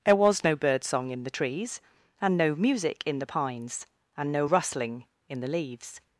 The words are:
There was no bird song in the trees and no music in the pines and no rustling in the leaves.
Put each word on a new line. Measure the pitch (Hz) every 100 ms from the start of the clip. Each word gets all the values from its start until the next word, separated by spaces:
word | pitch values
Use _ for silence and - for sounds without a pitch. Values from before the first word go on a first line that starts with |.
There | -
was | 202 202 202
no | 170
bird | 151 147 135
song | - 131 127
in | 127
the | 123 -
trees | 135 147 233 - _ _ _ _
and | 196 180
no | 160 151
music | 233 254 165 - -
in | 139
the |
pines | 139 160 135 120 120 - - _ _
and | - 143
no | 147
rustling | 147 180 - 139 117 120 - _ _
in | 131
the | 127
leaves. | 170 139 120 - - _